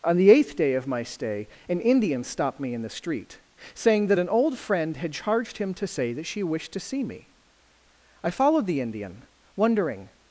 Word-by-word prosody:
On 170 +1 +3
the 190 +3 +10
eighth 290 +7 +7
day 135 - +2
of 130 +1 -2
my 125 -3 -2
stay 105 -3 -6 0.2
an 175 0 0
Indian 220 - +3
stopped 135 +2 -3
me 130 -3 -5
in 120 - -6
the 110 - -7
street, - - -7 0.4
saying 215 -3 +3
that 200 -2 +4
an 180 0 0
old 255 +4 +2
friend 160 -8 -1
had 165 -2 -6
charged 225 - -2
him 195 -3 -3
to 200 - -5
say 130 -11 -2
that 155 +5 -8
she 205 +3 -4
wished 160 -2 -4
to 195 - -5
see 270 +8 -4
me. - - -11 0.9
I - - 0
followed 290 -2 +3
the 155 -7 -1
Indian, 110 -1 -8 0.3
wondering 195 - +1
175 Hz, 205 wpm, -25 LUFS, 130-215 Hz, 0.9 s, the